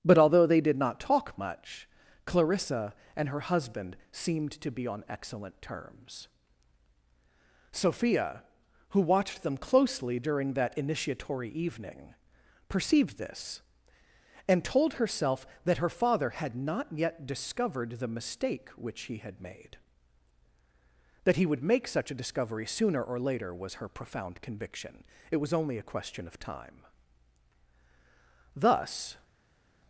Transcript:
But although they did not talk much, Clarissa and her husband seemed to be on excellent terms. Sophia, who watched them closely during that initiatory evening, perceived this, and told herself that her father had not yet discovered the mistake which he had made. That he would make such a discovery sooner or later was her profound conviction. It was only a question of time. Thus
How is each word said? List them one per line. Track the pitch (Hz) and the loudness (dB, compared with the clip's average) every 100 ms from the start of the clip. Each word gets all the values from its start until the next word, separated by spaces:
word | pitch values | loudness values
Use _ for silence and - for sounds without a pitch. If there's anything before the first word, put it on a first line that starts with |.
But | 165 165 | 10 10
although | 151 175 165 | 10 10 8
they | 160 | 8
did | 151 135 | 6 4
not | 131 - | 0 -2
talk | - 277 - - | 2 2 2 -6
much, | 98 85 - - - _ - - | -6 -6 -14 -18 -18 _ -20 -16
Clarissa | - 175 160 190 - 123 104 - - | 0 2 4 0 -2 -4 -4 -10 -12
and | - 131 | -4 -4
her | 147 | -4
husband | - 175 123 110 92 87 - | 0 0 0 -8 -8 -12 -16
seemed | - - 160 147 | -6 -2 -2 -4
to | - 156 | -6 -8
be | 120 120 | -4 -4
on | 104 - | -6 -8
excellent | 107 - 107 98 - | -12 -10 -10 -10 -14
terms. | - 87 - 107 110 - - _ _ _ _ _ _ _ _ _ _ _ _ _ _ | -12 -10 -12 -20 -18 -18 -18 _ _ _ _ _ _ _ _ _ _ _ _ _ _
Sophia, | - 185 - 240 165 85 - - _ _ _ _ | 0 0 2 2 2 0 -6 -18 _ _ _ _
who | 196 | 2
watched | 165 190 196 - | 4 4 2 -6
them | 156 135 | -6 -6
closely | - 254 277 - 123 123 | 4 4 4 0 -4 -2
during | 143 143 139 | 0 0 0
that | 135 123 - | 0 0 0
initiatory | 139 156 - 127 - 135 117 | -2 -2 -2 -4 -4 -6 -4
evening, | 160 170 113 95 67 71 - _ _ _ _ _ | -4 -4 -4 -12 -14 -20 -20 _ _ _ _ _
perceived | 190 - 302 202 - | -2 4 4 4 -2
this, | 101 - - - _ _ _ _ _ _ _ - - | -10 -10 -12 -14 _ _ _ _ _ _ _ -8 2
and | 180 | 2
told | - 262 311 | 4 2 2
herself | - 226 - 143 131 - - | 0 -2 0 0 -2 -6 -6
that | 175 170 | -2 0
her | 165 | 0
father | - 240 214 127 | 0 2 2 0
had | - 147 | -2 -6
not | 120 139 190 - | -4 -4 -4 -6
yet | 151 165 165 | -2 -2 -2
discovered | 135 131 - - 240 135 120 117 | -8 -8 -6 -4 -2 -2 -6 -4
the | 123 | -6
mistake | 113 - - 262 143 - | -6 -8 -4 -4 -4 -10
which | - 113 - | -10 -8 -8
he | - 110 | -10 -8
had | 107 92 | -10 -12
made. | 90 - - - _ _ _ _ _ _ _ _ _ _ _ _ _ _ | -14 -14 -20 -20 _ _ _ _ _ _ _ _ _ _ _ _ _ _
That | - 165 | 2 4
he | |
would | 180 143 | 2 2
make | 156 247 - | 2 2 2
such | 160 - | -2 -2
a | |
discovery | 123 123 - 113 110 | -8 -6 -4 -4 -4
sooner | 110 - 220 147 | -6 0 2 2
or | 113 123 | -2 -2
later | 131 127 98 | -2 -2 -6
was | 87 92 | -8 -10
her | - 104 | -8 -12
profound | - - 127 90 87 | -10 -10 -8 -8 -10
conviction. | - 107 113 - - - - - - | -12 -10 -10 -10 -14 -16 -20 -20 -4
It | 160 | -2
was | 143 | 0
only | 165 156 117 | -2 -2 -6
a | |
question | - 104 - - 85 | -6 -8 -8 -12 -12
of | - | -12
time. | - 69 60 - - _ _ _ _ _ _ _ _ _ _ _ _ _ _ _ _ 139 | -12 -12 -14 -20 -20 _ _ _ _ _ _ _ _ _ _ _ _ _ _ _ _ 2
Thus | 208 - - - - - _ _ _ _ _ _ | 4 4 0 -10 -12 -14 _ _ _ _ _ _